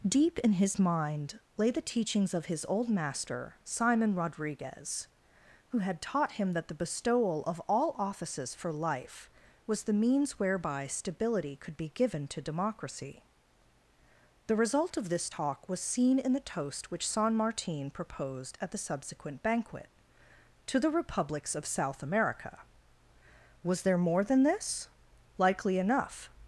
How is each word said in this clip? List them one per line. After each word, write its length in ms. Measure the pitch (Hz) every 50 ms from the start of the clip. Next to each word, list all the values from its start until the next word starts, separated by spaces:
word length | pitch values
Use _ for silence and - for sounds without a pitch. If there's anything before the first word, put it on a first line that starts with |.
| -
Deep 320 | 190 - 269 302 339 - -
in 140 | - 226 202
his 260 | 175 196 196 - -
mind 600 | 190 180 170 165 151 147 151 151 147 143 - - _ _ _
lay 120 | - 208 240
the 120 | 247 330
teachings 520 | - - - 240 214 - - 208 196 180 -
of 140 | 170 151
his 180 | - 170 151 -
old 220 | - 185 208 247 233
master, 640 | 214 180 156 143 131 - - - 120 123 127 - - _ _
Simon 520 | - - - 233 240 240 226 226 214 196
Rodriguez, 920 | 180 165 165 - - 151 151 143 - 135 131 - - 143 - - - - - _ _ _ _ _ - - - - - _
who 100 | _ -
had 240 | 240 185 196 180 160
taught 320 | - - - 285 302 - -
him 200 | - 202 185 175
that 160 | 165 - -
the 60 | 165
bestowal 680 | - 170 - - - - 240 240 247 233 190 160 151 -
of 160 | 160 170 165 - -
all 260 | 202 233 294 339 - 254
offices 560 | 202 196 202 - 170 - - 156 131 120 -
for 180 | - - 175 151
life 560 | 151 160 165 147 127 131 - - - - - - - - - - _ _
was 160 | - 214 208 -
the 100 | - 214
means 460 | 208 220 240 262 277 294 277 - -
whereby 480 | 202 185 190 185 170 160 143 139 139
stability 680 | 139 - - - 196 160 _ 220 233 233 196 151 143 139
could 220 | - - - 151
be 140 | - 160 151
given 340 | _ - 247 240 - 151 143 139
to 120 | - 160
democracy. 800 | 131 - 151 170 190 220 208 - - 135 - - 131 139 - - _ _ _ _ _ _ _ _ _ _ _ _ _ _ _ _ _ - - _ _ _ _ _ _
The 80 | - 220
result 420 | 214 233 208 - 285 330 370 -
of 120 | 311 220 170
this 200 | 175 165 -
talk 420 | - - - 156 147 135 - - -
was 120 | 185 -
seen 400 | - - - 247 247 254 262 262
in 120 | 262 269
the 60 | 254 277
toast 540 | - - - 175 143 143 - - - -
which 160 | 180 160 - -
San 260 | - 220 214 226 226
Martin 560 | 220 220 226 220 - - 202 160 143 139 139
proposed 680 | - - 170 - - - 147 135 131 127 131 - - -
at 100 | 202 175
the 80 | - 190
subsequent 640 | - - 160 131 - - 151 - - 156 143 -
banquet: 460 | - 220 233 233 220 - - - - - _ _ _ _ _ - - - - - - - _ _ _
"To 120 | - - 262
the 120 | 233 320
REPUBLICS 680 | 294 339 - - - 208 156 143 151 147 - - -
of 100 | 151 151
South 380 | - - - 151 135 135 - -
America." 540 | 135 185 226 214 135 113 - - - - - - - - - _ - - _ _ _ - - - - - - - - - - -
Was 180 | 170 180 170
there 160 | - 190 185 175
more 240 | 175 170 165 185
than 220 | 202 - 269 262 269
this? 420 | 294 349 427 - - - - - - - - - - - - - - -
Likely 400 | - 185 185 196 - - 202 185
enough. 540 | 185 185 202 254 277 - - - - - - - - -